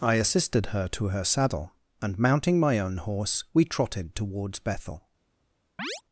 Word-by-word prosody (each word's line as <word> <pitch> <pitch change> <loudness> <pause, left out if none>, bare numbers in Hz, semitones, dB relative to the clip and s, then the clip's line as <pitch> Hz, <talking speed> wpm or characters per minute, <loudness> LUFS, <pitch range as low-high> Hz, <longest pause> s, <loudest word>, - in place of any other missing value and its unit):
I 115 -1 +4
assisted 110 - +3
her 100 -4 -2
to 100 +3 -3
her 95 0 -2
saddle, 90 - +1 0.3
and 100 -3 -4
mounting 145 +9 +4
my 145 -8 +4
own 95 -1 -3
horse, 105 +2 -1
we 165 0 +7
trotted 100 - -3
towards 100 -2 -5
Bethel. - - -7
105 Hz, 145 wpm, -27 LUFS, 95-130 Hz, 0.3 s, we